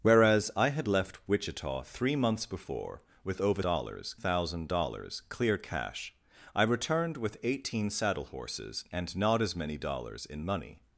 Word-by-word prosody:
Whereas 110 -1 +8
I 130 - +6
had 145 -4 -3
left 95 -1 +2
Wichita 65 -9 -1
three 125 - 0
months 115 -4 +2
before 95 -5 -7 0.2
with 95 -1 -4
over 100 -1 +3
dollars 90 -2 -2
thousand 85 -3 -1
dollars - - -2
clear - - +2
cash, - - -5 0.4
I 105 - +6
returned 155 +8 +2
with 110 -3 -4
eighteen 120 -4 0
saddle - - 0
horses - - -7
and 90 0 -4
not 110 +3 +4
as 100 -6 +1
many 75 -3 -4
dollars - - -5
in 75 +1 -8
money. 100 +2 -4
105 Hz, 155 wpm, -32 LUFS, 90-115 Hz, 0.4 s, Whereas